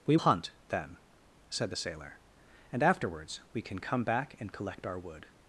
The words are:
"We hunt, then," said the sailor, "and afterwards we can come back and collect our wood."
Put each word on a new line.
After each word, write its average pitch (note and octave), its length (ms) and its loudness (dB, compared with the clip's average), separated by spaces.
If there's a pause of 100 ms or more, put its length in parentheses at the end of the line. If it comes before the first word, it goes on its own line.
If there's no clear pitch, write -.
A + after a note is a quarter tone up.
"We D3 140 8
hunt, G#2+ 340 4 (160)
then," D#2+ 280 -4 (520)
said - 220 -2
the - 80 -6
sailor, D#2 420 -8 (540)
"and B2+ 100 2
afterwards F#2 580 2 (120)
we A#2 80 -2
can G2+ 180 -6
come B2 240 0
back A#2 360 0
and G2+ 140 -8
collect G2 340 -6
our F#2 120 -4
wood." E2 280 -12 (220)